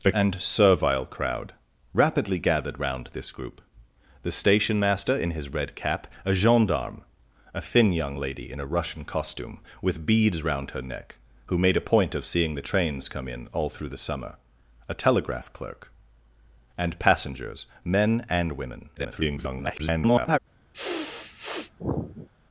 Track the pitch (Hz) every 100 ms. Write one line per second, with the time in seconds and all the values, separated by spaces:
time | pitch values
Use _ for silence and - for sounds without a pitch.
0 | 98 104 101 92 - - 101 87 71 67
1 | 65 - 67 58 52 - _ _ _ 98
2 | 156 156 104 92 90 78 71 67 69 65
3 | 60 67 - - 60 - _ - - _
4 | _ - 90 - 104 104 - 107 101 98
5 | - 135 85 80 71 73 71 - 82 82
6 | - - 98 92 107 120 104 73 55 52
7 | - _ _ _ _ 85 - 120 107 85
8 | 71 69 69 62 60 69 69 82 - 82
9 | 76 80 - - 62 - - - 92 82
10 | 78 110 107 85 78 71 69 65 64 55
11 | - - _ _ - 87 92 87 - 113
12 | 87 76 - 87 80 71 - 98 82 69
13 | - - 65 60 58 85 76 - 71 67
14 | - 69 53 - _ _ _ _ - -
15 | 131 113 76 62 - - 50 - - _
16 | _ _ _ _ _ - _ - 87 -
17 | 101 90 - 65 55 52 - - 85 95
18 | 107 113 - 87 85 69 64 57 69 -
19 | - - 78 71 65 65 69 - 78 80
20 | 95 120 - 156 _ _ _ - - 339
21 | 285 - - - - 359 - _ - -
22 | - - - _ _